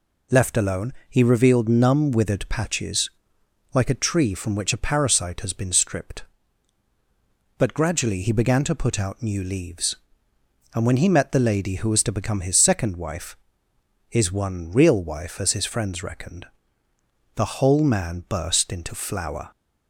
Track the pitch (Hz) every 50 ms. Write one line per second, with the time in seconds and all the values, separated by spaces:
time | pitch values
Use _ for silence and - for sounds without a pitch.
0 | _ _ _ _ _ _ 131 131 117 - - 120 101 98 95 92 101 127 - -
1 | _ _ - 131 120 117 123 110 127 127 127 120 113 110 117 117 123 123 135 147
2 | 151 147 123 113 107 92 101 98 - - - - 101 - - - 98 90 - -
3 | - - _ _ _ _ _ _ _ _ _ _ _ _ - 135 120 - 131 -
4 | - - - 175 147 107 92 - - 110 101 104 98 - - - - - 147 147
5 | 147 120 - - 90 90 87 - - 95 - - 98 92 87 - - - - 87
6 | - _ - - - _ _ _ _ _ _ _ _ _ _ _ _ _ _ _
7 | _ _ _ _ _ _ _ _ _ _ _ _ 139 123 - - 156 170 180 -
8 | - 117 98 92 92 113 110 117 113 127 127 131 143 - 165 - - 123 - -
9 | 98 98 - _ - 110 101 101 92 92 98 95 87 87 85 - - - - _
10 | _ _ _ _ _ _ _ _ _ _ _ _ _ _ - 117 113 120 131 139
11 | 160 202 180 147 131 - - 139 123 113 104 101 92 98 95 85 - 110 110 107
12 | - - 95 104 - - 107 98 87 95 90 - - - 180 - 135 107 87 87
13 | 85 76 76 82 - - - _ _ _ _ _ _ _ _ _ _ _ _ _
14 | _ _ - 120 107 90 95 101 98 95 92 90 82 82 87 120 156 170 127 98
15 | 87 80 76 76 82 85 - - 101 - - 104 - - - 117 107 98 87 85
16 | 90 92 - - - - 87 85 - - _ _ _ _ _ _ _ _ _ _
17 | _ _ _ _ _ _ _ - 107 - - - 135 135 143 151 156 143 117 98
18 | 90 85 87 90 85 _ - 90 78 85 - - - - 98 90 82 - - -
19 | - - 107 95 85 76 76 76 - - _ _ _ _ _ _ _